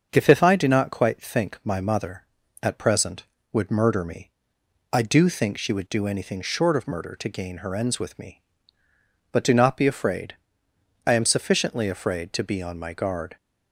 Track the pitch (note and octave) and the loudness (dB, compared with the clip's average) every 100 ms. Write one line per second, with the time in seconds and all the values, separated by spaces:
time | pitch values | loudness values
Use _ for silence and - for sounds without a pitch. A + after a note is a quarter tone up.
0 | _ C3 - C#3+ F3 F#3+ C#3 C3+ C3 - | _ 4 6 8 6 4 4 2 2 0
1 | A2+ - - B2 G2+ - G#2+ F#2+ G2 G#2+ | 0 0 -4 -4 -4 -6 -4 -2 0 -2
2 | F#2 F2+ _ _ _ _ G#2+ - A2+ G2+ | -4 -12 _ _ _ _ -6 0 2 2
3 | - G2 _ _ _ A2+ G2+ G#2+ A2+ G#2 | -2 -8 _ _ _ -2 0 2 2 2
4 | E2+ D#2+ - _ _ _ _ _ _ C3 | -6 -10 -18 _ _ _ _ _ _ 0
5 | A2 D3 F3+ - G#2+ G2 - G2 F#2 A2 | 4 4 4 2 -4 -2 -4 -4 -4 -4
6 | G2+ G2 - G2 - - E3+ D3 - E2+ | -2 -4 -6 -8 -6 -2 0 0 -4 -8
7 | - - A2+ - F#2 F2+ F#2+ F#2+ A#2+ - | -10 -10 -8 -8 -10 -10 -8 -4 -4 -4
8 | G2+ - F#2+ _ _ _ _ _ _ _ | -8 -10 -18 _ _ _ _ _ _ _
9 | _ _ _ A#2+ - B2 B2+ - C#3 - | _ _ _ 0 4 6 4 4 -2 0
10 | G#2+ F2+ - - _ _ _ _ _ _ | -4 -4 -10 -18 _ _ _ _ _ _
11 | - A#2 A2+ - - - - A#2+ G#2 F2+ | 0 0 2 -2 0 0 0 -4 -4 -4
12 | G#2+ F2 E2+ - G2+ G2 F2 E2+ E2 E2+ | -4 -6 -6 -8 -4 -6 -6 -8 -10 -6
13 | G2+ F2 E2 - _ _ _ | -6 -4 -10 -14 _ _ _